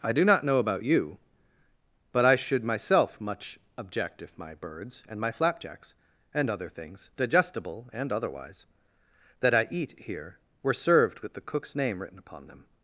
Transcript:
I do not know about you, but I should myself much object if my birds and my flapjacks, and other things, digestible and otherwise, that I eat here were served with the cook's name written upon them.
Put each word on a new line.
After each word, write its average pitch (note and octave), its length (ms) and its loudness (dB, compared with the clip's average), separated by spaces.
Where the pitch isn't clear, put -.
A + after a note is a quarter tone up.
I A#2 80 0
do D3 140 4
not G3 180 6
know C#3 140 2
about G#2+ 280 0
you, G2+ 340 0
but B2 140 4
I C3 100 8
should B2 280 -2
myself A#2 560 2
much G2+ 400 -8
object F#2+ 440 -6
if - 160 -14
my D#2+ 160 -12
birds E2 540 -12
and G#2 120 -10
my A2+ 120 -2
flapjacks, - 640 -4
and C#3+ 160 0
other F2+ 200 -4
things, E2 460 -14
digestible A#2+ 760 0
and B2 200 -6
otherwise, D2+ 540 -6
that B2 140 4
I A2+ 180 4
eat E3+ 260 -4
here E2+ 400 -10
were C3+ 120 0
served D3+ 460 4
with - 140 -10
the - 80 -12
cook's - 340 -8
name A#2 260 -2
written F#2 160 -10
upon D2 300 -16
them. C#2 180 -20